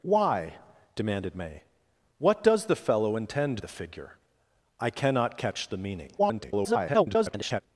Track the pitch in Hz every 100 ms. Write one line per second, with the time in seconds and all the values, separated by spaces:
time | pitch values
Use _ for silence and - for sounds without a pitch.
0 | 190 208 196 104 80 - - - _ -
1 | 107 101 95 90 82 76 _ _ _ _
2 | _ _ 170 214 226 220 - 160 - 110
3 | 107 110 110 143 143 113 87 - 85 82
4 | 67 - _ _ _ _ _ _ 120 -
5 | 139 131 120 - 113 - - 95 98 92
6 | - - 202 107 - 208 196 226 180 175
7 | 160 220 220 101 - 107 _